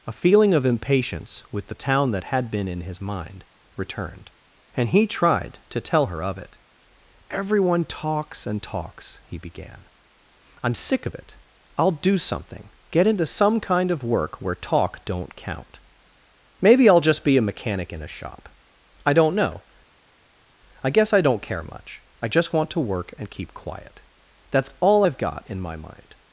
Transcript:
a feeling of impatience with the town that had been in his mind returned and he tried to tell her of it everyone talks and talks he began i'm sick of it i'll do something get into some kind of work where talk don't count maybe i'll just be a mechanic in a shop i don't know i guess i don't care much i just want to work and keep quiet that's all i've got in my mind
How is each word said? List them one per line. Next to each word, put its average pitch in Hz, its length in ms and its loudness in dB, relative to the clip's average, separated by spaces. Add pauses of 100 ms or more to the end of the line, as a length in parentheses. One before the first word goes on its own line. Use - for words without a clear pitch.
a - 40 -8
feeling 202 440 6
of 131 100 2
impatience 123 840 0
with 101 160 -6
the - 80 -10
town 139 340 0
that 98 160 -2
had 127 240 -2
been 104 180 -2
in 87 140 -4
his 90 180 -8
mind 95 460 -8 (300)
returned 95 560 -8 (420)
and 123 160 0
he 208 160 4
tried 160 540 0 (120)
to 120 100 -4
tell 151 260 2
her 85 160 -6
of 95 160 -4
it - 180 -18 (760)
everyone 190 540 2
talks - 600 -6
and 107 160 -4
talks - 640 -10
he 87 140 -10
began - 500 -16 (760)
i'm 123 120 0
sick - 300 -2
of - 120 -6
it - 200 -18 (400)
i'll 170 140 4
do 185 260 2
something - 540 -6 (200)
get 185 180 4
into 185 180 2
some 214 320 2
kind 180 320 0
of 139 140 -4
work 101 360 0
where 90 140 -2
talk - 500 -2
don't 90 300 -6
count - 460 -12 (800)
maybe 240 260 8
i'll 175 140 8
just 151 220 2
be 180 120 4
a 117 120 4
mechanic 98 440 -6
in 80 120 -10
a 76 40 -12
shop - 420 -14 (540)
i 147 100 2
don't 160 200 4
know 131 300 -2 (1200)
i 135 60 0
guess 214 240 2
i 196 80 4
don't 127 260 2
care 82 160 -6
much - 400 -18 (180)
i 117 60 -4
just 165 240 0
want 156 200 0
to 131 180 -2
work 90 260 -4
and 110 140 -10
keep - 240 -10
quiet - 480 -14 (480)
that's - 300 -2
all 202 260 6
i've 156 160 0
got 78 280 -6
in 95 140 -6
my 82 140 -8
mind - 400 -18 (180)